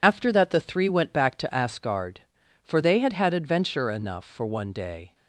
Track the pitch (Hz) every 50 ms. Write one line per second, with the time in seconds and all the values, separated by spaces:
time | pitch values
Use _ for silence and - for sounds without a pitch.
0 | - 202 202 - - 247 214 202 185 - - 160 - - - 185 185 196 185 175
1 | 160 - - 151 135 131 - - - - - 127 123 117 - - - 117 101 95
2 | 92 90 98 - _ _ _ _ _ _ _ _ _ - - 160 151 170 185 233
3 | 254 269 202 180 202 180 170 175 160 143 170 175 185 - - 143 127 113 104 107
4 | 107 101 90 87 - - - - 117 107 110 110 101 101 95 107 92 87 85 82
5 | 87 92 _ _ _